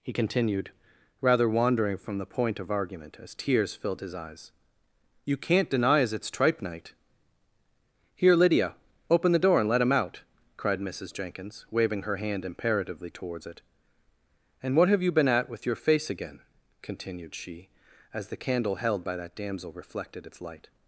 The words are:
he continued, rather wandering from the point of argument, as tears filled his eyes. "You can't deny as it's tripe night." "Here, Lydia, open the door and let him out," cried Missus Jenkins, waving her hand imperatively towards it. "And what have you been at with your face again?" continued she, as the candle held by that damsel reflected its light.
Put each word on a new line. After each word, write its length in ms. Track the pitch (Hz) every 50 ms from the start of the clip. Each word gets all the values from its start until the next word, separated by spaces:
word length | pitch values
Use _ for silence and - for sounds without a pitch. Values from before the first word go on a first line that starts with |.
he 120 | _ -
continued, 600 | 110 - 117 101 - 123 117 110 101 95 95 - _ _ _ _ _ _ _ _ _ _
rather 280 | - 127 123 117 120 113
wandering 480 | 110 113 120 123 127 113 107 101 98
from 220 | 95 - - 101 98
the 80 | 95
point 320 | _ - - 123 117 110 -
of 120 | 95 85
argument, 460 | 104 101 98 87 95 82 78 76 - -
as 140 | - - -
tears 400 | - - 139 131 113 101 92 -
filled 260 | - - 104 95 82
his 140 | 101 90 87
eyes. 380 | 87 80 80 78 80 - - _ _ _ _ _ _ _ _ _ _ _ _ _ _ _
"You 120 | 147 139
can't 340 | 131 - - 170 190 180 -
deny 300 | 143 123 120 127 147 151
as 120 | 131 107
it's 180 | 110 107 - -
tripe 320 | - - 131 160 160 -
night." 300 | - 87 82 82 _ - _ _ _ _ _ _ _ _ _ _ _ _ _ _ _ _ _ _ _ _ _ _ _ _ _
"Here, 200 | - 180 185 180
Lydia, 400 | 165 180 175 165 120 95 82 - _ _ _ _ _ _ _
open 220 | 170 170 180 175
the 60 | 170 165
door 200 | 156 196 180 127
and 100 | 107 107
let 120 | 113 123
him 120 | 123 123
out," 300 | 139 131 98 87 - - - _ _ _ _ _ _
cried 240 | - - 107 98 92
Missus 320 | 98 95 90 - 95 87
Jenkins, 540 | - - 95 87 - - 95 104 - - - _
waving 320 | 107 117 113 104 107 101
her 140 | 95 107 101
hand 280 | 90 107 107 101 98 90
imperatively 640 | 92 82 - - 117 110 101 92 92 87 80 87 85
towards 360 | _ - 95 87 85 85 -
it. 140 | 87 85 - _ _ _ _ _ _ _ _ _ _ _ _ _ _ _ _ _ _ _ _
"And 140 | - 131 131
what 120 | 151 180 185
have 140 | 208 185
you 80 | 180 180
been 180 | 151 160 143 135
at 200 | 120 120 123 -
with 180 | 120 - -
your 100 | 123 113
face 320 | - - 156 156 151 - -
again?" 320 | 98 87 87 78 - - _ _ _ _ _ _ _ _
continued 540 | - - 98 - - 95 90 90 85 78 -
she, 340 | - - 87 85 85 95 _ _ _ _ _ - _ _ _
as 160 | - 113 98 -
the 80 | 110
candle 400 | - - 135 127 123 113 104 98
held 260 | 98 120 117 107 92
by 140 | 85 95 90
that 180 | 90 87 85 _
damsel 380 | - 104 101 98 90 90 85
reflected 520 | 78 87 - - - 101 92 - - 92 82
its 160 | 80 - -
light. 280 | 87 82 82 78 - _ _ _ _